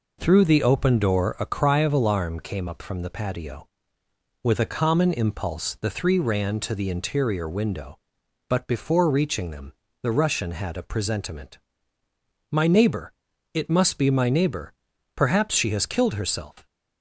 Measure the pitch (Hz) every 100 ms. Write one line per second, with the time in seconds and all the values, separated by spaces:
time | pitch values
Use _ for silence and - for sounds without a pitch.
0 | _ _ - 196 175 151 120 131 131 120
1 | 101 92 92 - - - 143 143 156 143
2 | 110 101 85 82 - 101 87 85 - 92
3 | 87 - 101 87 76 73 - _ _ _
4 | _ _ _ _ 120 107 110 - 156 165
5 | 180 147 107 - 90 80 - - 110 -
6 | 180 190 131 104 101 107 - 101 98 90
7 | - 143 127 92 80 92 107 95 71 -
8 | _ _ _ _ _ 127 - 120 - 170
9 | 170 135 151 - 87 73 69 _ _ _
10 | 120 113 156 - 101 85 95 90 - 113
11 | 98 107 - 78 73 - _ _ _ _
12 | _ _ _ _ _ 151 165 190 233 104
13 | 78 _ _ _ _ 160 151 165 185 -
14 | 139 135 123 143 180 90 73 _ _ _
15 | _ - - 190 214 - 107 101 - -
16 | 247 131 - - - - _ _ _ _